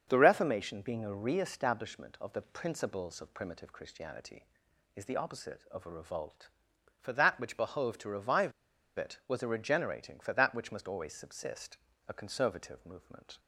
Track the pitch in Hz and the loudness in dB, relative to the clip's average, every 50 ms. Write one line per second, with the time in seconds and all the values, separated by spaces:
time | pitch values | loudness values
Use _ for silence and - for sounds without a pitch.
0 | _ - 131 127 143 175 208 - 196 151 117 101 - - 117 101 98 135 120 113 | _ 4 8 12 12 12 12 10 4 2 2 0 0 -4 -8 -6 -6 -4 -4 -4
1 | 110 104 98 101 107 123 156 196 185 - - - - 123 117 107 110 - - - | -2 -4 -4 -2 -2 0 0 0 -2 -4 -4 0 0 0 2 0 -4 -10 -10 -14
2 | 67 - - - - 104 - 104 - - _ - - 170 160 - - 113 - 95 | -14 -16 -12 -10 -12 -6 -6 -6 -6 -6 _ -4 -4 -4 -2 -2 -4 -2 -2 -4
3 | 90 85 - - 80 - _ - 104 90 80 - - - - - 82 - - - | -6 -6 -8 -12 -14 -14 _ -8 -6 -6 -6 -10 -14 -16 -14 -16 -16 -16 -12 -12
4 | 82 80 - - - - - - - _ _ _ _ _ _ _ _ _ _ 101 | -10 -10 -10 -12 -12 -14 -18 -18 -20 _ _ _ _ _ _ _ _ _ _ -14
5 | 98 - 131 156 160 160 - - - - 67 - _ - - 92 - 85 85 80 | -8 -2 -2 -2 -2 -2 -8 -10 -10 -10 -12 -12 _ -10 -10 -10 -10 -8 -12 -12
6 | 78 - 90 82 76 73 - _ - - _ _ _ _ _ _ _ _ _ _ | -8 -4 -4 -4 -4 -6 -10 _ -20 -20 _ _ _ _ _ _ _ _ _ _
7 | - - 117 131 151 185 - - 123 113 - - 113 - - 151 135 117 107 - | -8 -4 4 6 6 6 6 2 -8 -8 -2 -2 -2 0 0 0 0 0 0 -4
8 | - 107 104 101 101 120 143 185 202 147 - _ _ _ _ _ _ _ _ 95 | -6 -4 -4 -2 2 2 4 4 4 2 -4 _ _ _ _ _ _ _ _ -6
9 | - - - - _ - 131 117 127 117 113 110 104 - 143 170 147 104 71 58 | -6 -6 -8 -16 _ -4 -2 -2 0 0 0 -2 2 2 2 2 2 -2 -4 -6
10 | - - - - - - 101 - 131 131 - 117 110 - 110 98 - 92 98 92 | -8 -14 -16 -8 -8 -2 4 4 4 4 4 -4 -6 -6 -10 -8 -6 -6 -4 -4
11 | 80 73 - - - 71 - - - - - - - - - _ _ _ _ _ | -4 -6 -8 -12 -14 -14 -12 -8 -8 -8 -8 -8 -14 -16 -16 _ _ _ _ _
12 | _ - - - - 98 - - 135 110 87 82 - - 65 64 - 80 92 87 | _ -12 -10 -10 -10 -8 -2 0 0 0 0 -2 -12 -12 -14 -14 -14 -16 -16 -16
13 | _ _ - - - - - - _ | _ _ -20 -20 -18 -20 -20 -20 _